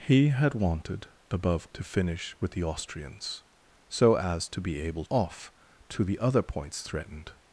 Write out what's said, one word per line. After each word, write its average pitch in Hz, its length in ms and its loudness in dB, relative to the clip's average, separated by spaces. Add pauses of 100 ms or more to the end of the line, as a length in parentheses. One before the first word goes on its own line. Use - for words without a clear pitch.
He 139 220 8
had 139 260 2
wanted, 92 520 -2 (220)
above 87 440 0
to - 100 -10
finish 90 580 -2
with 90 120 -2
the 87 120 -2
Austrians; - 800 -8 (460)
so 113 260 6
as 87 320 -2
to - 140 -8
be 82 180 -4
able 80 300 -4
off 110 420 -2 (380)
to - 160 -2
the 95 140 -2
other 127 220 2
points - 400 -8
threatened. 78 520 -10 (200)